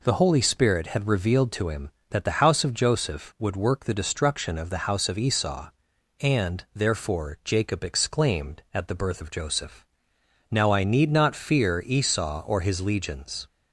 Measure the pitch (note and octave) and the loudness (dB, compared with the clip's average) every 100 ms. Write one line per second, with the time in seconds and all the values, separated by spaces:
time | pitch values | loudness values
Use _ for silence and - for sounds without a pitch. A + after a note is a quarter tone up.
0 | - A2+ F#3 D3+ - - B2 F2 E2 A2+ | 0 4 4 4 2 2 2 2 -2 -4
1 | G#2 G2+ G2+ C3 B2+ - F2+ D2 C#2+ _ | 0 2 4 2 2 -2 -4 -4 -10 _
2 | _ G#2+ G2+ - D3+ D#3 C#3+ A#2 B2 A#2 | _ -2 -2 4 4 4 -2 2 2 2
3 | - D2+ - _ G#2+ G2 A2 C3+ - G#2 | -2 -8 -12 _ -4 0 0 0 -2 -2
4 | F#2 - C#3+ C#3 - E2 E2+ F#2 - G2+ | -4 0 0 0 -6 -6 -4 -4 -2 -2
5 | - F#2+ C3 - - - E2 _ _ _ | -2 -2 -2 -2 -4 -8 -14 _ _ _
6 | _ _ C#3 C3 F2+ F2+ - G2+ G#2+ A2+ | _ _ 0 0 0 -4 -8 -2 0 0
7 | - F2 D2 D2+ - A2 G#2+ F2+ F#2 - | -2 -4 -4 -10 -2 0 0 -4 -4 -4
8 | - - D3+ E2+ C#2+ D#2 _ G2+ F2 F2 | -2 2 2 0 -4 -12 _ -8 -6 -4
9 | F#2+ F2 D#2+ - D#2 - - - _ _ | -4 -4 -8 -8 -4 -6 -6 -18 _ _
10 | _ _ _ _ _ A2 G#2+ G2+ F#2+ B2 | _ _ _ _ _ 2 4 4 4 4
11 | D#3 D3+ D3+ - - D3+ G2+ F2 G#2+ C3 | 4 4 2 0 0 2 2 0 0 0
12 | C3 - D#2 D2+ D#2 G#2 F#2+ F2+ F#2+ G#2 | 2 0 -2 -6 -2 0 0 0 0 -2
13 | E2+ C#2 - - - _ _ | -4 -10 -10 -12 -12 _ _